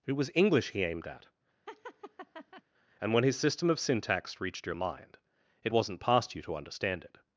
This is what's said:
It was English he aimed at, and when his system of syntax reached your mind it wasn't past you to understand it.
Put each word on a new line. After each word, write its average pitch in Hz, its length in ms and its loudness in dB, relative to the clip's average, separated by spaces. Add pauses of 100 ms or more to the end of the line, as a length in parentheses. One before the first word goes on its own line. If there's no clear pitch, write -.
It 139 60 0
was 139 200 0
English 170 380 4
he 101 120 -2
aimed 82 220 -2
at, 69 220 -12 (1700)
and 107 140 0
when 120 100 6
his 131 140 2
system 151 320 0
of 160 80 2
syntax 101 600 -2
reached 92 260 -8
your 87 100 -4
mind 85 440 -6 (440)
it 117 120 -2
wasn't 107 280 2
past 123 360 2
you 80 80 -8
to 82 120 -6
understand 85 480 -4
it. - 140 -20 (180)